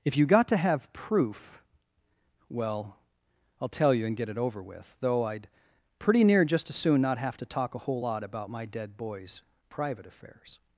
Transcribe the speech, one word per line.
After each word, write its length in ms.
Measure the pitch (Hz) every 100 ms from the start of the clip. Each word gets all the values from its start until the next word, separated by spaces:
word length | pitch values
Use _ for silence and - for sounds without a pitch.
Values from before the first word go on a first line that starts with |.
If 140 | 151 139
you 80 |
got 220 | 147 208 240
to 100 | 208
have 340 | 180 147 -
proof, 680 | - - 214 117 101 - - _ _ _ _ _ _ _ _ _
well, 480 | 120 110 107 104 - _ _ _ _ _ _
I'll 100 | 127
tell 240 | - 151
you 120 | 123 110
and 100 | 110
get 120 | 110
it 80 | 107
over 260 | 123 104
with, 320 | 92 90 92 _
though 240 | 127 123
I'd 240 | 113 107 104 _ _ _ _ _
pretty 240 | - 233
near 200 | 208 202
just 260 | 156 165 -
as 60 |
soon 260 | - 170 143
not 180 | 131 120
have 180 | 131 -
to 80 |
talk 300 | - 139 123
a 40 | 123
whole 220 | - 127
lot 240 | 123 107
about 260 | 101 110 101
my 160 | 113
dead 320 | 110 113 107 104
boy's 460 | 113 101 95 - _ _ _
private 380 | - 147 107 90
affairs. 540 | - - - - - _